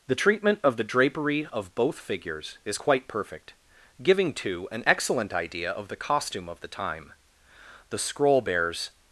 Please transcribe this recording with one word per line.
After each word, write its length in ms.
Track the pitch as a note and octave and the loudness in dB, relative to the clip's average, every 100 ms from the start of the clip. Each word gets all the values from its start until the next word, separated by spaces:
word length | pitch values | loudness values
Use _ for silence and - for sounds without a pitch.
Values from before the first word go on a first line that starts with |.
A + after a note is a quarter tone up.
| - | 0
The 80 | |
treatment 440 | B2+ G3 G#3 G#3 G#3 | 2 4 4 2 4
of 140 | C#3+ A#2 | 2 2
the 60 | |
drapery 600 | A2 B2+ C#3 D#3 D3 D3 D3 | 0 4 4 2 -2 -2 -4
of 240 | A2+ F#2+ | -6 -6
both 240 | - B2+ - | 0 0 0
figures 580 | - G2 F2 D#2 - - | -6 -6 -4 -8 -10 -12
is 120 | G#2+ | -8
quite 340 | G2+ - C3 - | -2 2 2 2
perfect, 460 | A2 F#2+ - - _ _ _ - - | -6 -6 -12 -18 _ _ _ -20 -2
giving, 300 | B2+ F#3+ F3+ | 4 4 4
too, 360 | - G#3+ F2 F#2+ | -2 -4 -4 -6
an 140 | A2+ C3+ | 0 2
excellent 480 | F#3 - D3 G#2 | 2 2 0 0
idea 380 | F2 E2+ F2 F2 | -2 -4 -6 -6
of 160 | - G2+ | -6 -8
the 80 | G#2 | -10
costume 520 | - D3 - G#2 F2 | -2 -2 0 -8 -8
of 120 | E2+ | -12
the 80 | - | -12
time. 440 | - F#2+ D#2+ D2 - _ _ _ - - - _ | -8 -6 -6 -12 -20 _ _ _ -20 -20 -20 _
The 80 | A2 | -6
scroll 420 | - - C#3+ C3+ | -6 2 4 4
bears 520 | G#2 F2 E2+ E2+ - _ _ | 4 0 0 -2 -10 _ _